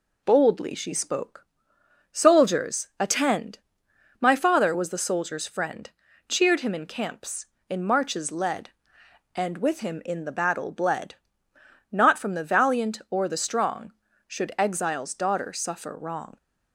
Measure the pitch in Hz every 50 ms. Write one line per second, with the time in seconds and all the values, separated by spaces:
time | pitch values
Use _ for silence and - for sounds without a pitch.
0 | _ _ _ _ _ - 220 277 285 233 - - - - - - - 170 151 -
1 | - _ 147 139 - - _ - _ _ _ _ _ _ _ _ _ _ _ _
2 | _ _ _ - - 311 339 330 269 185 180 143 - - - - - _ _ _
3 | 196 202 - - 285 285 220 - - - - _ _ _ _ _ _ _ _ _
4 | _ _ _ _ - 247 269 269 - 359 359 311 220 165 170 175 180 165 - 175
5 | - - 190 175 170 - 160 156 - - - - 170 160 - - - - _ _
6 | _ _ _ _ _ _ - - 359 359 349 - 262 226 180 165 156 - - -
7 | 220 - - _ - - - - - _ _ _ _ _ - 185 180 196 233 277
8 | 269 277 - 175 156 - 156 165 185 180 160 - - - _ _ _ _ _ _
9 | - _ _ _ _ _ _ - 180 175 175 170 190 294 320 - 226 185 165 160
10 | - - 175 170 156 151 139 - 175 180 170 - - - - - 180 180 156 -
11 | - - - _ _ _ _ _ _ _ _ _ - - _ _ _ _ - 190
12 | 226 294 - - - 208 185 170 160 156 185 190 254 269 254 240 226 220 214 -
13 | - _ 190 190 190 175 160 165 - - - 233 214 160 - - - - _ _
14 | _ _ _ _ _ _ - - 185 180 - - 202 214 185 165 185 165 156 139
15 | 127 151 - - 214 190 202 175 - - 190 - - - 170 - - - - -
16 | - 165 165 156 - - - _ _ _ _ _ _ _